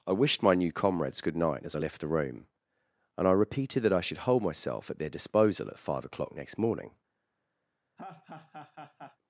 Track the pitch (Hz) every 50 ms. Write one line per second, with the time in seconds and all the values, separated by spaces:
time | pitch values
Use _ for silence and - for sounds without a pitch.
0 | _ 95 95 101 - - - - 117 101 92 90 90 85 - - - 98 92 85
1 | 76 67 65 - - 87 76 82 85 80 69 62 - - - 76 80 76 - -
2 | - 76 80 80 71 65 62 52 - _ _ _ _ _ _ _ _ _ _ _
3 | _ _ _ - 90 92 92 98 107 - - 139 135 - - 131 113 104 95 90
4 | 85 - - - - 127 127 127 104 87 78 - - - 60 52 - - - -
5 | 78 76 - - - - - 107 110 107 95 - 60 52 - - - - 73 65
6 | 62 64 - - 73 - - 71 69 - - - 110 117 98 - - - _ _
7 | _ _ _ _ _ _ _ _ _ _ _ _ _ _ _ _ _ _ _ -
8 | 180 190 170 160 _ - 170 - - _ _ 151 143 _ _ 160 147 139 _ _
9 | 143 143 _ _ _